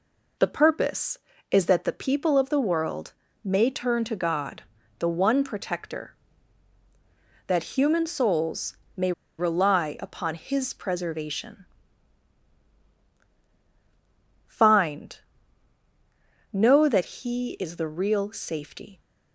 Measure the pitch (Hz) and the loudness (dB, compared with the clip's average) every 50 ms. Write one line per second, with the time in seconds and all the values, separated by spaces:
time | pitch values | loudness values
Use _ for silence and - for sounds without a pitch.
0 | _ _ _ _ _ _ _ _ - - - - 294 320 311 - 180 - - - | _ _ _ _ _ _ _ _ -2 -2 4 4 4 4 4 2 -4 -2 -2 -2
1 | - - - - _ _ _ _ _ _ - 196 175 175 185 175 - - - _ | -2 -2 -4 -8 _ _ _ _ _ _ 2 2 4 4 2 2 2 -4 -6 _
2 | - 269 269 285 - 320 285 277 262 - 302 285 247 196 175 160 160 156 151 156 | -2 -2 -2 0 0 2 2 2 2 2 0 0 0 0 0 0 -2 -4 -6 -8
3 | 156 - _ _ _ _ _ _ - 196 190 196 220 262 269 - - 247 240 233 | -10 -12 _ _ _ _ _ _ -4 -2 2 2 2 2 0 -2 -2 -2 0 0
4 | 233 226 240 180 175 170 160 147 143 - - - - _ _ _ _ _ _ _ | -2 -4 -4 -4 -2 -2 -2 -2 -4 -6 -10 -16 -20 _ _ _ _ _ _ _
5 | 170 170 170 165 185 208 247 277 277 - - 202 - - 180 - - _ - 117 | -2 -2 2 2 2 2 4 2 0 -2 -4 -8 -4 -6 -6 -6 -6 _ -10 -10
6 | 113 - _ _ _ _ _ _ _ _ _ _ _ _ _ _ _ _ _ _ | -10 -12 _ _ _ _ _ _ _ _ _ _ _ _ _ _ _ _ _ _
7 | _ _ _ _ _ _ _ _ _ - 180 170 - - - 262 277 302 320 339 | _ _ _ _ _ _ _ _ _ -2 -2 -2 -2 -2 0 0 2 2 2 0
8 | 330 330 - - 254 214 175 156 160 165 - - - - - _ _ _ _ - | 0 -2 -2 0 0 2 2 0 0 -2 -4 -6 -8 -10 -10 _ _ _ _ -2
9 | 185 185 175 _ _ _ _ - 175 170 165 175 190 202 196 180 160 151 - - | -2 -2 -2 _ _ _ _ -4 -2 -2 2 2 2 4 4 2 0 -2 -6 -8
10 | - - - - 185 165 160 165 - - 277 277 254 - - _ - 202 180 175 | -12 -12 -10 -6 -6 -6 -6 -6 -6 -4 -2 -2 -2 -4 -6 _ -4 -4 -4 -2
11 | 180 170 156 160 151 151 147 - - - - - 180 _ _ _ _ _ _ _ | -4 -6 -6 -6 -8 -8 -8 -10 -10 -12 -18 -20 -20 _ _ _ _ _ _ _
12 | _ _ _ _ _ _ _ _ _ _ _ _ _ _ _ _ _ _ _ _ | _ _ _ _ _ _ _ _ _ _ _ _ _ _ _ _ _ _ _ _
13 | _ _ _ _ _ _ _ _ _ _ _ _ _ _ _ _ _ _ _ _ | _ _ _ _ _ _ _ _ _ _ _ _ _ _ _ _ _ _ _ _
14 | _ _ _ _ _ _ _ _ _ _ - - 220 214 220 202 175 156 147 143 | _ _ _ _ _ _ _ _ _ _ 2 4 6 6 6 6 4 0 -4 -10
15 | - - - - _ _ _ _ _ _ _ _ _ _ _ _ _ _ _ _ | -14 -16 -18 -20 _ _ _ _ _ _ _ _ _ _ _ _ _ _ _ _
16 | _ _ _ _ _ _ _ _ _ _ - 190 208 240 277 302 311 294 247 190 | _ _ _ _ _ _ _ _ _ _ 0 2 6 6 6 6 6 4 4 2
17 | 175 - - - - 240 240 247 247 240 - - 190 165 170 165 165 156 156 165 | 0 0 -12 -10 -8 -6 -4 -4 -4 -6 -4 -6 -8 -8 -4 -6 -6 -4 -2 -2
18 | 190 208 214 202 196 214 - - - - 160 151 147 - - - - 202 196 _ | 0 0 0 0 -2 -4 -6 -8 -6 -6 -6 -6 -8 -10 -16 -16 -16 -18 -18 _
19 | _ _ _ _ _ _ | _ _ _ _ _ _